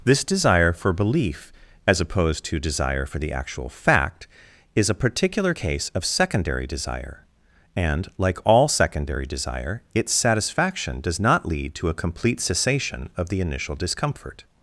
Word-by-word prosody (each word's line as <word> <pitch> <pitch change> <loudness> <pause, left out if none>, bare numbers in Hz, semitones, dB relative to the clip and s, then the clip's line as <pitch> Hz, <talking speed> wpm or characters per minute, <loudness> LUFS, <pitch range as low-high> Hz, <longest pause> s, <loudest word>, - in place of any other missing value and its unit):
This 135 +2 +5
desire 90 - +4
for 95 +3 0
belief, 105 +5 -1 0.3
as - - +5
opposed 80 -4 -1
to - - -3
desire 65 0 -2
for 70 - -8
the 75 +1 -5
actual 65 -1 -7
fact, - - +2 0.5
is 105 -2 +4
a - - +1
particular 185 - +1
case 70 - -3
of - - -4
secondary 65 0 +1
desire, 60 0 -8 0.5
and, 85 0 -1
like 95 -2 0
all - - +7
secondary 70 -3 0
desire 65 - -6
its 115 - 0
satisfaction 110 - +1
does 85 +3 -3
not - - +4
lead 75 -2 -5
to 85 0 -2
a - - -1
complete 85 +8 -2
cessation 125 +9 0
of 90 -1 -4
the 100 -2 -2
initial 75 -7 -4
discomfort. - - -5
85 Hz, 150 wpm, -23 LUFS, 70-115 Hz, 0.5 s, all